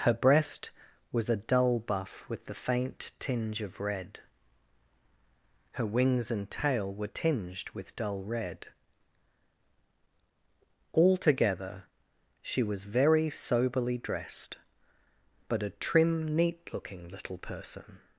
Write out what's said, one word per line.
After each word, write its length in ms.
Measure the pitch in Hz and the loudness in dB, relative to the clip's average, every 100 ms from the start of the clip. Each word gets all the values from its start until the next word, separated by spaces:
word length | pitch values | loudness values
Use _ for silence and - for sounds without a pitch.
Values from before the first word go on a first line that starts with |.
Her 140 | - | 2
breast 560 | 110 131 151 151 - - - - _ _ | 4 6 6 4 -6 -10 -16 -20 _ _
was 180 | 123 110 | -2 0
a 60 | |
dull 420 | 110 - 127 127 120 | 0 2 4 4 2
buff 480 | 110 98 98 - - | 0 -2 -4 -14 -8
with 180 | 117 | -8
the 100 | - | -8
faint 560 | 101 - 123 127 - - _ | -6 -2 0 -2 -6 -14 _
tinge 420 | - 123 110 107 | -4 -2 -2 -4
of 180 | 101 - | -6 -4
red. 400 | 101 98 90 - - _ _ _ _ _ _ _ _ _ _ _ _ _ _ | -4 -4 -6 -16 -20 _ _ _ _ _ _ _ _ _ _ _ _ _ _
Her 120 | - | -4
wings 460 | 110 113 131 127 113 | 0 2 4 2 0
and 180 | 107 101 | -2 -2
tail 420 | - 147 123 98 | -2 0 0 -2
were 160 | 98 104 | -4 -6
tinged 640 | - 165 131 90 92 - | 0 0 0 -2 -8 -10
with 200 | 104 - - | -10 -10 -6
dull 280 | 107 98 | -4 -4
red. 440 | 98 117 95 85 - _ _ _ _ _ _ _ _ _ _ _ _ _ _ _ _ _ _ _ _ _ _ | -4 -4 -4 -8 -16 _ _ _ _ _ _ _ _ _ _ _ _ _ _ _ _ _ _ _ _ _ _
Altogether 920 | - 180 185 165 131 110 92 95 98 - _ _ _ _ _ | 6 6 8 4 6 4 2 -6 -10 -16 _ _ _ _ _
she 220 | - - | -4 0
was 220 | 107 101 101 | 0 0 0
very 440 | 117 147 160 160 | 2 4 4 2
soberly 680 | - - 120 127 127 123 123 | -4 0 2 2 0 -2 -4
dressed, 580 | - 90 - - - - _ _ _ _ _ _ _ _ _ | -4 -6 -6 -12 -12 -16 _ _ _ _ _ _ _ _ _
but 120 | 110 | -2
a 60 | 104 | -2
trim, 680 | - - 165 165 165 156 | -4 -4 -2 0 -2 -2
neat 380 | 156 170 170 - | 0 0 -2 -10
looking 380 | 98 - 92 87 | -10 -10 -12 -12
little 260 | - - 90 | -14 -10 -10
person. 640 | - 87 - 95 - 95 _ | -8 -8 -8 -12 -14 -20 _